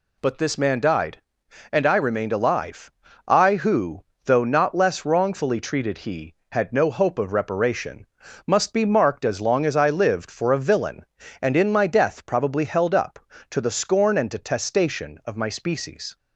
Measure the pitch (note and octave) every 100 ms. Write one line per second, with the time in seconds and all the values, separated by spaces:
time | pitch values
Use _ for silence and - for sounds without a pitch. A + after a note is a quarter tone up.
0 | _ _ C#3 - D#3 - C#3 B2+ D3 C#3+
1 | D#2+ - _ _ _ - - D3+ C#3+ F#3+
2 | C3 A2 A2 G#2+ A#2+ E3 E2 - - _
3 | _ - - D3 F#3+ G3+ E3+ D#3 F2+ D#2+
4 | _ _ - B2+ A#2+ D3 F3 E3+ F#3 -
5 | D3 E3 F#3+ F#3+ C#3 A#2 - C#3+ A2+ F#2
6 | - E2+ D#2+ _ _ B2 G#2+ B2+ D#3+ C3
7 | F#3+ - F#2+ G2+ - F#2+ B2 A2+ - C2
8 | - _ - - - G3+ - A3+ G#3+ G#3+
9 | D3+ C#3 A#2+ G2 A2 B2+ D#3 C#3+ D3 D#3
10 | F#3 F#2 - - A#2 C3+ C3+ G#3 F2 -
11 | - _ - - C3+ C#3+ G#3 G#3 G3 G#3+
12 | A2 - - B2 C#3 C#3 D3+ E3+ E3+ F#3
13 | - - _ - _ - A#2 - - F#3
14 | G#3 G3 A2+ A2 - B2 - G3+ E3 -
15 | D2+ D2+ - G#2+ A2 - E3+ D#3+ - D#2+
16 | - - _